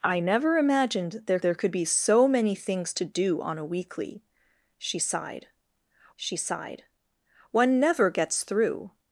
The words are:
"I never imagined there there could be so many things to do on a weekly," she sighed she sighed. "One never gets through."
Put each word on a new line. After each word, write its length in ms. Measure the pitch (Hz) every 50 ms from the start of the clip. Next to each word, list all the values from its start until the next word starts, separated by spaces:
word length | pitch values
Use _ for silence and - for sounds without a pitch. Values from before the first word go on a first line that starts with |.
| -
"I 160 | - 180 175
never 380 | 170 180 202 233 294 320 330
imagined 640 | 330 294 277 277 269 269 247 - 190 - 196 214 220 -
there 140 | - 185 180
there 140 | - 175 175
could 200 | - - 185
be 120 | 170 185 165
so 440 | - - - - - 208 233 262
many 260 | 269 262 247 220 214 196
things 400 | - - - 190 185 175 - -
to 100 | - 180
do 380 | - _ 175 190 196 170 -
on 160 | - 165 160
a 80 | 156 151
weekly," 560 | 151 175 180 180 _ - - - - - 214 _ _ _ _ _ _ _ _ _ _ _
she 220 | _ - - - 165
sighed 480 | - - - 165 156 156 - - - _ _ _ _ _ _ _ _ _ _ _ _ - _
she 220 | - - - 185
sighed. 460 | 165 - - 175 165 156 - - - _ _ _ _ _ _ _ _ _ _ _ _ _ _
"One 280 | - 226 247 254 262 254
never 300 | 277 320 339 277 214 185
gets 340 | - 170 160 - - - -
through." 480 | - 196 214 226 170 - - - 190 _ _ _ _